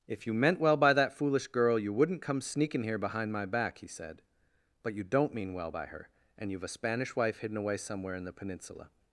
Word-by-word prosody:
'If 110 -1 -8
you 110 - -1
meant 150 +11 +4
well 155 -1 +6
by 145 -1 +8
that 140 -1 +4
foolish 140 -2 0
girl, 120 -2 +4
you 105 -1 -2
wouldn't 155 - +2
come 140 -2 -2
sneaking 145 0 -1
here 110 0 -2
behind 110 +2 -3
my 105 -1 -3
back,' 115 +4 -2
he - - -15
said; - - -12 0.6
'but 115 -3 -5
you 105 - -5
don't 135 +8 +2
mean 95 -4 -6
well 85 -3 -6
by - - -7
her, - - -14 0.3
and 100 -3 -6
you've 95 -1 -8
a - - -6
Spanish 115 +3 -3
wife 115 -3 +1
hidden 110 -2 -6
away 105 0 -1
somewhere 95 -1 -6
in 90 - -8
the 90 - -9
Peninsula.' 95 -2 -12
110 Hz, 235 wpm, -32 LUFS, 100-135 Hz, 0.6 s, by